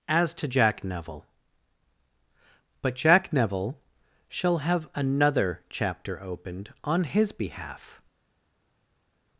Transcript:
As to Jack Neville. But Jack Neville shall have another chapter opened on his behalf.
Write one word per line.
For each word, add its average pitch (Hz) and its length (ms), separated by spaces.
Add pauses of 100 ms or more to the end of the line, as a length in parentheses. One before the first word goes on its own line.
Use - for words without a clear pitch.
As 160 280
to - 120
Jack 120 360
Neville. 85 420 (1600)
But 127 140
Jack 170 360
Neville 107 480 (480)
shall 175 320
have 160 340
another 139 720
chapter 92 520
opened 92 520 (100)
on 170 220
his 202 280
behalf. - 680 (1400)